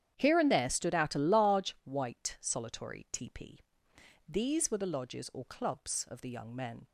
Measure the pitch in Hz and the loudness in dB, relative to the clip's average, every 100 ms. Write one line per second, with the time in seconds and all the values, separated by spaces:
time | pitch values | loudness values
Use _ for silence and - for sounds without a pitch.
0 | _ - 269 339 294 175 127 - 175 175 | _ 2 6 6 6 4 2 0 0 2
1 | 151 147 147 220 208 196 185 - - 139 | 0 2 4 6 6 4 0 -12 -6 -4
2 | 127 - - - - 127 117 - - - | -4 -6 -10 -8 -6 -4 -6 -8 -10 -12
3 | - - 123 - - - _ _ _ - | -10 -10 -10 -12 -16 -18 _ _ _ -20
4 | - _ - 165 247 311 - 214 196 147 | -20 _ -4 -2 0 0 0 -2 -2 -4
5 | 123 123 127 - 123 - 240 131 - - | -6 -10 -10 -12 -14 -6 -4 -4 -6 -6
6 | - 123 127 120 110 123 123 117 123 | -6 -10 -10 -10 -10 -8 -8 -10 -16